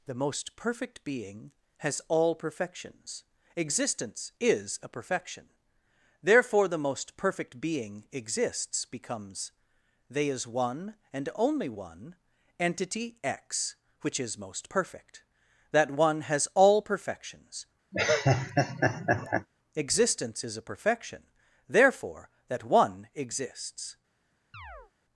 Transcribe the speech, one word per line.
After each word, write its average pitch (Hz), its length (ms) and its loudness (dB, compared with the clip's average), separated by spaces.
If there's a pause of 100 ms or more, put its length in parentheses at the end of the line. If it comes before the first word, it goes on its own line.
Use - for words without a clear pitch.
"The 131 100 -8
most 135 400 -4
perfect 240 480 -6
Being 117 480 -8 (260)
has 143 300 -2
all 165 280 4
perfections; - 880 -8 (320)
existence - 800 -2
is 120 420 2
a - 80 -14
perfection; - 640 -6 (720)
therefore 208 460 6
the 170 100 0
most 143 380 -2
perfect 175 440 -4
Being 113 520 -4
exists" 127 720 -4
becomes: 107 680 -10 (580)
"They 143 200 0
is 131 180 -2
one 127 480 -2 (180)
and 139 220 -4
only 254 340 0
one 98 460 -12 (460)
entity 180 640 -2
x - 500 -4 (280)
which 147 180 -2
is 110 160 -6
most 98 320 -12
perfect; - 560 -6 (480)
that 151 220 4
one 156 300 4
has 143 320 0
all 202 280 8
perfections; - 840 -8 (2000)
existence 147 720 0
is 110 100 -8
a 110 100 -12
perfection; - 640 -4 (380)
therefore 127 640 2 (180)
that 123 160 -4
one 113 520 4
exists." - 840 -8 (1200)